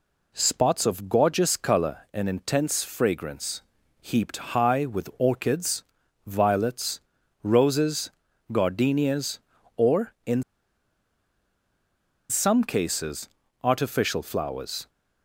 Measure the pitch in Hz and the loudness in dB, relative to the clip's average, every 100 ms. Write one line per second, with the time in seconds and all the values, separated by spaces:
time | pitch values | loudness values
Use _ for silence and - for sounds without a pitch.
0 | _ _ _ - - - 127 170 117 92 | _ _ _ -4 -4 2 2 2 0 -2
1 | 98 117 160 160 175 - - 98 82 69 | 0 4 4 2 0 -2 2 2 2 -6
2 | - 104 98 92 - 139 151 - - - | -10 -6 -4 -4 -2 -2 0 -4 -6 0
3 | 117 85 78 71 - - _ _ _ _ | 0 0 -8 -10 -10 -10 _ _ _ _
4 | - 120 101 - - 123 120 131 147 98 | -2 -2 -2 -8 -4 2 2 2 -2 -6
5 | - - 127 123 123 156 - - _ _ | -8 0 0 0 -2 -2 -2 -6 _ _
6 | _ _ - 98 104 101 117 127 - - | _ _ -8 2 2 4 0 -4 -10 -10
7 | _ _ _ _ 104 117 139 139 151 151 | _ _ _ _ 4 4 4 2 -2 -4
8 | - _ _ _ _ 113 92 95 131 143 | -10 _ _ _ _ 0 0 2 2 2
9 | 143 143 139 - _ _ _ - 117 170 | 0 -2 -6 -10 _ _ _ 2 4 4
10 | 226 _ - 123 - _ _ _ _ _ | -2 _ -2 -2 -2 _ _ _ _ _
11 | _ _ _ _ _ _ _ _ _ _ | _ _ _ _ _ _ _ _ _ _
12 | _ _ - - 202 233 226 113 82 - | _ _ -6 0 4 4 2 0 0 -2
13 | 78 73 - _ _ _ 123 131 135 - | -6 -8 -14 _ _ _ 0 0 0 0
14 | 110 85 - 98 73 65 65 - - _ | -2 -2 -4 -6 -4 -8 -10 -12 -14 _
15 | _ _ | _ _